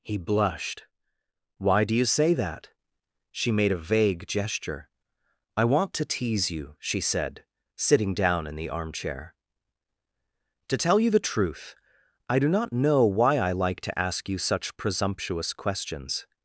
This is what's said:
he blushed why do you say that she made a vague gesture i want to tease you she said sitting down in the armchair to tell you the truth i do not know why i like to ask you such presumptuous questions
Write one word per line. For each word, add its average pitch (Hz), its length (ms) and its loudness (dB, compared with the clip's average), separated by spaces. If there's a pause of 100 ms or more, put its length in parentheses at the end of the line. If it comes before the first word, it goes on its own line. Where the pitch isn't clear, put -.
he 107 160 -4
blushed 95 680 0 (720)
why 98 260 4
do 107 120 0
you 123 100 2
say 156 280 2
that 95 360 -4 (640)
she - 200 -2
made 104 200 4
a 92 60 2
vague 90 500 2
gesture 92 640 -4 (680)
i 113 80 4
want 156 300 2
to 156 100 -2
tease 110 460 -2
you 76 280 -8
she - 220 -4
said 73 440 -4 (300)
sitting 107 400 2
down 90 320 0
in 76 80 -8
the 78 140 -6
armchair 78 680 -8 (1300)
to 135 80 0
tell 175 220 4
you 226 120 4
the 208 100 4
truth - 560 -2 (540)
i 127 100 2
do 135 80 2
not 202 240 0
know 135 340 4
why 113 320 4
i 92 160 2
like 92 280 0
to - 180 -6
ask 92 300 -4
you 95 100 -2
such - 380 -4
presumptuous 98 760 -4
questions - 720 -6 (200)